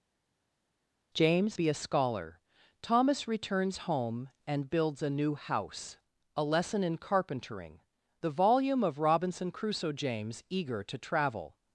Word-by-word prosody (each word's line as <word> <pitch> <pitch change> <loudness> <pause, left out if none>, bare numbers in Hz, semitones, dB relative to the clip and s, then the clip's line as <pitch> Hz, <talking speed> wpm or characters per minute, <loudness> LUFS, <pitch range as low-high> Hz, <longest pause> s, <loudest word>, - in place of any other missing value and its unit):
"James 175 +5 +4
be 170 -3 +1
a 150 - +4
Scholar" 115 - -1 0.4
Thomas 250 +4 +4
returns 190 -4 -1
Home 125 -4 -3 0.2
and 145 -2 -3
builds 155 -4 0
a 150 - 0
New 145 +1 0
House 145 - -5 0.4
A 150 - +1
Lesson 175 +7 +1
in 165 -2 -1
Carpentering 120 - -3 0.4
The 165 - -1
Volume 245 - +4
of 155 -5 0
Robinson 175 +3 +2
Crusoe 190 -8 -3
James 115 -5 -5
eager 130 - -3
to 100 - -8
Travel. - - -2
160 Hz, 130 wpm, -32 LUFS, 135-190 Hz, 0.4 s, James